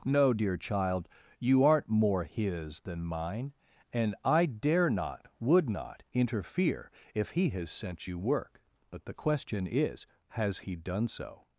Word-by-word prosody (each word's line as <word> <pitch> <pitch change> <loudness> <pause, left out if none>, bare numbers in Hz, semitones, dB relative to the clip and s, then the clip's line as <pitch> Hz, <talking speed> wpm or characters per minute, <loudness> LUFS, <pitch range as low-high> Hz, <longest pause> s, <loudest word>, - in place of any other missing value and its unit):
"No, 140 -1 +5
dear 105 -5 0
child, 95 -1 -1 0.3
you 130 +2 +5
aren't 150 -4 +6
more 105 -5 +3
His 85 -3 -4
than 85 -2 -7
mine, 85 +12 -4 0.4
and 110 -4 0
I 165 +2 +5
dare 155 +7 +2
not, - - -3
would 155 +5 +5
not 100 - -6
interfere 115 -7 0 0.2
if 105 -1 -1
He 175 +1 +2
has 85 -3 -5
sent 90 -3 -7
you 90 -1 -6
work; 130 +8 -1 0.3
but - - -13
the - - -8
question 120 -11 -1
is, - - -1 0.2
has 100 -4 -1
He 95 - -7
done 95 +7 -2
so?" - - -9
110 Hz, 155 wpm, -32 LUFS, 90-135 Hz, 0.4 s, aren't